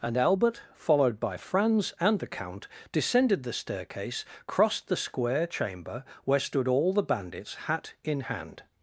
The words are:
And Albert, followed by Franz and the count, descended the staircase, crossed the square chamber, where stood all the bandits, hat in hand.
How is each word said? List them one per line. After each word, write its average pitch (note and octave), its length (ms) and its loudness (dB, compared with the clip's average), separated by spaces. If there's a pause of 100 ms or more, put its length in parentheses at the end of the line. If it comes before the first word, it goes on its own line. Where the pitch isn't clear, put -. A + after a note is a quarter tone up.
And A#2+ 160 -2
Albert, F#3+ 440 4 (120)
followed C3+ 460 4
by F#2+ 180 -2
Franz G#3+ 600 2
and G3 200 2
the - 80 -4
count, F#2 400 -8 (240)
descended G#3 520 2
the B2 100 -4
staircase, G2+ 720 -6 (220)
crossed - 400 0
the F#3 100 0
square C3 480 -2
chamber, G2 580 -6 (200)
where C#3 160 4
stood C3 280 0
all C#3+ 240 4
the G3 120 2
bandits, F#2+ 500 -4 (160)
hat - 240 -2 (100)
in D3 180 -2
hand. F2 440 -8 (200)